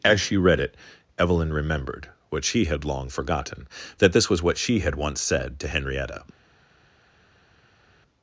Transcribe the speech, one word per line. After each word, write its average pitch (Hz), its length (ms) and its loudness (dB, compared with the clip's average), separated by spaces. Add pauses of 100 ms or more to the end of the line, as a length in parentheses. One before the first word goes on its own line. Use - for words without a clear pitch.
As 107 160 6
she - 160 -2
read 90 240 6
it, 69 160 -4 (440)
Evelyn 85 340 2
remembered, 76 560 -4 (200)
what 78 140 -4
she 117 220 0
had 76 180 -4
long 67 260 -4
forgotten, - 580 -6 (320)
that 95 140 8
this 113 160 4
was 87 120 2
what 85 160 2
she 117 220 0
had 76 160 -2
once 71 260 -4
said 65 380 -4
to - 80 -6
Henrietta. 67 560 -6 (2000)